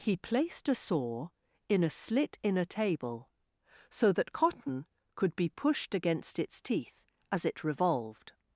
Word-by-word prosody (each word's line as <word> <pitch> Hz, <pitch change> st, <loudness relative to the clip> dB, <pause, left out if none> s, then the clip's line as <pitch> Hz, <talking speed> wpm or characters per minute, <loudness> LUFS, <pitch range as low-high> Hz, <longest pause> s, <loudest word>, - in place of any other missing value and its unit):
He 205 Hz, -5 st, +1 dB
placed 275 Hz, -, -1 dB
a 275 Hz, -, +5 dB
saw 135 Hz, -, -1 dB, 0.4 s
in 195 Hz, -4 st, +5 dB
a 165 Hz, -, +2 dB
slit 265 Hz, -, +1 dB
in 200 Hz, -3 st, +2 dB
a 180 Hz, -, +2 dB
table 150 Hz, -, -2 dB, 0.6 s
so 215 Hz, -5 st, +5 dB
that -, -, 0 dB
cotton 150 Hz, -, 0 dB, 0.3 s
could 190 Hz, -5 st, 0 dB
be 175 Hz, -, +2 dB
pushed 290 Hz, -, 0 dB
against 170 Hz, -4 st, 0 dB
its -, -, -2 dB
teeth -, -, -4 dB, 0.3 s
as -, -, 0 dB
it -, -, -1 dB
revolved. 150 Hz, -8 st, 0 dB
180 Hz, 155 wpm, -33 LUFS, 150-220 Hz, 0.6 s, a